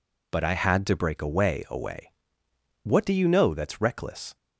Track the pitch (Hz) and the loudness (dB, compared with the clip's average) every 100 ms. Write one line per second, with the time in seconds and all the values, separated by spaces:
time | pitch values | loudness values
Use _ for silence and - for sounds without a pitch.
0 | _ _ _ 85 78 87 98 92 98 90 | _ _ _ -2 -2 0 2 2 2 0
1 | 82 76 76 85 101 71 - 64 53 - | 0 -2 -2 0 0 -2 -8 -8 -8 -10
2 | - _ _ _ _ _ _ _ 104 156 | -16 _ _ _ _ _ _ _ 0 0
3 | 208 190 175 180 135 78 76 - - - | 2 2 4 4 4 2 -6 0 -2 -2
4 | - - - - _ | -10 -10 -16 -18 _